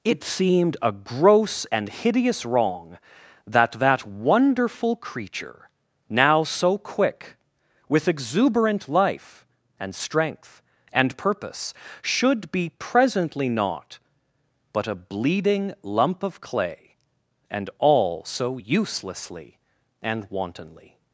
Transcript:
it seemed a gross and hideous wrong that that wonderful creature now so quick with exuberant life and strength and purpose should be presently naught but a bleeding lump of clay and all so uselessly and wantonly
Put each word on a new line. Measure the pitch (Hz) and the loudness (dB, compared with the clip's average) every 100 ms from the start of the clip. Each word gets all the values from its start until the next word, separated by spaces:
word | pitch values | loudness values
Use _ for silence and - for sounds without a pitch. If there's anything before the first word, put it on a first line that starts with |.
it | 220 147 | -2 -4
seemed | - - 185 180 175 139 | -6 0 4 4 2 0
a | 117 | -2
gross | 101 101 120 180 214 214 - | -2 -10 4 6 6 4 -8
and | - 110 104 | -4 -2 -2
hideous | - 233 233 247 - | -2 0 2 0 -2
wrong | 120 123 107 90 82 87 _ - - _ | 0 2 2 -2 -14 -20 _ -20 -20 _
that | - 120 117 | 0 4 4
that | 110 135 131 107 | 2 2 2 -2
wonderful | 101 117 214 277 247 240 - 233 | -4 2 4 4 2 -2 -2 -4
creature | 233 - 127 98 - 71 58 - _ _ _ _ | -4 -8 -10 -10 -10 -12 -18 -20 _ _ _ _
now | 110 139 156 | 4 6 4
so | 156 - 180 202 | 0 0 0 0
quick | - - 175 - - - _ _ _ _ _ | -6 0 0 -2 -20 -20 _ _ _ _ _
with | 151 180 | 2 2
exuberant | 156 117 151 269 233 220 208 - | -2 -2 2 2 4 0 -2 0
life | 160 190 82 - - _ _ _ _ | 2 2 -2 -12 -20 _ _ _ _
and | 95 | -8
strength | 90 - 151 160 - - - _ _ _ | -8 -2 -2 -2 -6 -20 -20 _ _ _
and | 127 131 - | 0 0 0
purpose | 196 208 - - - - - - | -4 -4 -8 -12 -14 -14 -20 -12
should | - - 254 254 175 | -6 0 2 0 -2
be | 185 170 | -4 -4
presently | _ - 240 262 196 165 139 131 | _ 0 2 4 2 -4 -2 -2
naught | 113 98 82 _ - _ _ _ _ _ _ _ | 0 0 -2 _ -20 _ _ _ _ _ _ _
but | 107 107 | -4 -4
a | |
bleeding | 95 92 101 131 190 196 202 196 - | -6 -8 -2 0 0 0 0 -4 -8
lump | 98 104 143 185 | -4 2 2 0
of | 196 - | -8 -8
clay | - 117 87 78 _ _ _ _ _ _ _ | -6 -4 -4 -6 _ _ _ _ _ _ _
and | 104 92 _ | -8 -8 _
all | 143 143 95 82 | 4 4 2 -4
so | - - 123 131 | -10 -6 -6 -6
uselessly | 101 180 202 - 95 90 - 85 65 _ _ _ _ _ | -2 -2 -2 -6 -10 -12 -14 -16 -16 _ _ _ _ _
and | 110 113 98 | -6 -6 -6
wantonly | 95 92 85 82 80 - _ _ | -6 -6 -8 -18 -20 -20 _ _